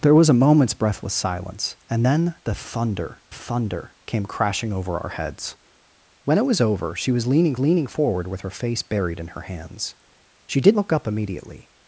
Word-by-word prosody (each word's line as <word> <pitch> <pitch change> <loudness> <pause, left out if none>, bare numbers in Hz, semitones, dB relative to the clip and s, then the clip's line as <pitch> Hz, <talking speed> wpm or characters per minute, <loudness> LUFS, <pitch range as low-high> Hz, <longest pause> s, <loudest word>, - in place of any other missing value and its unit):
There 150 0 +7
was 160 0 +8
a - - +8
moment's 135 -1 +6
breathless 105 -2 -2
silence, 95 +2 -3
and 115 0 0
then 160 +7 +3
the 115 - -3
thunder 110 -8 -5
thunder 110 -8 -5
came 105 -3 -2
crashing 105 +1 -1
over 90 -2 -3
our - - -8
heads. - - -6 0.7
When 150 +6 +4
it 245 - +2
was 240 -7 +2
over 100 -8 +1
she 130 - -1
was 120 -1 0
leaning 150 +2 +4
leaning 160 +1 +3
forward 120 - -1
with 95 +1 -7
her 95 - -7
face 120 +4 -3
buried 90 -5 -3
in 85 0 -9
her - - -11
hands. 80 -4 -8 0.5
She 135 - +1
did 205 +7 +7
look 205 -4 -1
up 155 -7 +1
immediately. 105 -3 -6
115 Hz, 185 wpm, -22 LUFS, 95-145 Hz, 0.7 s, was